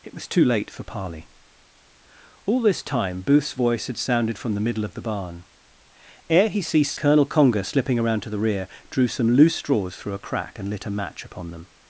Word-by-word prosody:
It - - -16
was - - -10
too - - +4
late - - 0
for - - -11
parley. 85 -5 -9 1.2
All 240 +6 +1
this 210 -5 +2
time 95 -9 -3
Booth's 145 +9 +3
voice 120 -3 0
had 125 - -7
sounded 120 -3 0
from 110 0 -4
the 100 - -3
middle 110 -1 -2
of 105 - -11
the - - -8
barn. 90 -6 -6 0.9
Ere 185 +7 +5
he 210 -1 -2
ceased 155 -4 +1
Colonel 145 0 +4
Conger, 135 - +3
slipping 130 +1 0
around 115 -2 0
to 105 - -10
the 105 -1 -5
rear, 100 -3 -1 0.2
drew 130 -2 +2
some 120 0 +1
loose 155 +5 +7
straws 100 -10 -2
through 100 - -7
a 100 - -6
crack, - - -6
and 100 - -6
lit 105 0 -7
a - - -5
match 100 -1 -6
upon 85 -2 -11
them. 85 +1 -14
115 Hz, 210 wpm, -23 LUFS, 100-140 Hz, 1.2 s, loose